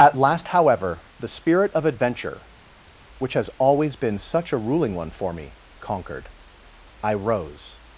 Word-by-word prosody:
"At 145 Hz, -1 st, +9 dB
last, 135 Hz, +5 st, +3 dB
however, 95 Hz, -, +3 dB, 0.2 s
the -, -, -7 dB
spirit 190 Hz, +5 st, +2 dB
of 160 Hz, -, +1 dB
adventure, 125 Hz, -6 st, -2 dB, 0.7 s
which 130 Hz, -1 st, -3 dB
has -, -, 0 dB
always 140 Hz, +1 st, +3 dB
been 105 Hz, -3 st, -2 dB
such 165 Hz, -, -2 dB
a -, -, +1 dB
ruling 125 Hz, -, 0 dB
one 85 Hz, -2 st, -7 dB
for 90 Hz, 0 st, -6 dB
me, 75 Hz, -4 st, -14 dB, 0.2 s
conquered. -, -, -8 dB, 0.7 s
I 105 Hz, 0 st, 0 dB
rose. 100 Hz, -9 st, -4 dB
125 Hz, 150 wpm, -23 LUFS, 95-155 Hz, 0.7 s, At